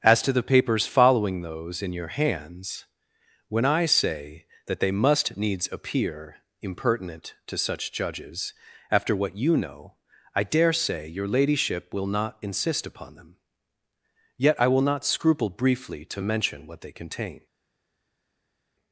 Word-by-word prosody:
As 115 +1 +8
to 135 - +1
the 125 -2 +2
papers 130 -5 +4
following 115 -8 +5
those 85 +2 -7
in 90 -2 -4
your 85 -1 -6
hands, 90 - -3 0.6
when 115 +3 +1
I 155 +5 +3
say, 75 - +1 0.2
that - - -4
they 95 - +2
must 140 +9 +3
needs 100 -3 -1
appear 75 -1 -4 0.3
impertinent 95 -4 -3
to - - -7
such - - -2
judges, - - -5 0.4
after 110 - +3
what 100 0 -3
you 155 +10 +2
know, 70 -1 -7 0.4
I 100 - +3
dare 165 +10 +3
say, 160 - -1
your 100 +5 -5
ladyship 140 -4 +1
will 100 -1 -3
not 105 +2 -2
insist 100 -3 -2
upon - - -14
them: - - -23 1.0
yet 145 +4 +4
I 125 - +6
will 130 +1 +4
not 145 0 0
scruple 145 -9 +2
briefly 125 - -1
to 100 - -7
mention 110 +1 -2
what - - -15
they - - -13
contain. - - -8
105 Hz, 145 wpm, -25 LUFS, 90-130 Hz, 1.0 s, As